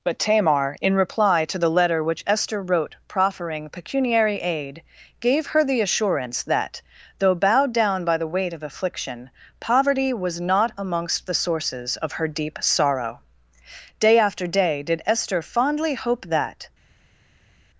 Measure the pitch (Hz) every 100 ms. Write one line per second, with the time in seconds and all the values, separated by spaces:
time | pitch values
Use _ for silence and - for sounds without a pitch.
0 | 180 165 - 214 175 143 139 147 190 190
1 | 185 - 208 170 156 185 165 165 175 160
2 | 156 165 - 214 - 208 185 175 147 -
3 | _ 196 190 - 170 156 151 - - 269
4 | 254 226 214 208 180 160 139 143 _ _
5 | - _ 240 285 302 311 277 254 202 -
6 | 214 151 127 123 - 139 85 - _ -
7 | - _ 190 175 196 240 277 233 208 190
8 | 170 165 160 180 185 160 147 - 185 -
9 | - 120 127 _ - _ - 247 277 269
10 | 269 240 180 170 175 190 226 220 190 175
11 | 170 - - 170 - 160 - 127 123 -
12 | 147 - 160 151 151 - - - 147 135
13 | 117 117 _ _ _ _ - - - _
14 | 214 226 208 - 180 190 180 143 147 165
15 | - 226 - 180 - 233 269 302 320 269
16 | 240 240 170 160 123 - - _ _ _
17 | _ _ _ _ _ _ _